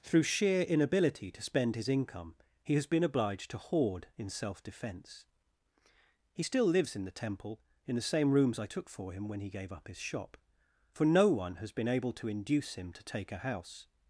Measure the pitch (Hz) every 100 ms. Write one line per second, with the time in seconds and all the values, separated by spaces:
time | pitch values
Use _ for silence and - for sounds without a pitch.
0 | - 165 151 - 202 185 175 156 143 190
1 | 160 - 95 - - 139 120 113 110 135
2 | 131 92 82 - _ _ - 147 139 165
3 | 165 131 104 98 - 117 - 170 117 90
4 | - - 101 - 107 95 - - 117 87
5 | - - _ _ _ _ _ _ _ _
6 | _ _ _ - 165 262 214 180 151 104
7 | 95 - 113 101 104 - _ _ - 120
8 | - 160 143 139 135 113 104 - - -
9 | 92 92 104 104 98 98 95 85 - 90
10 | - 131 - - _ _ _ _ _ -
11 | 156 170 208 120 90 92 104 - 117 127
12 | 123 113 113 104 98 147 - - 90 -
13 | - 110 95 92 131 101 - - - _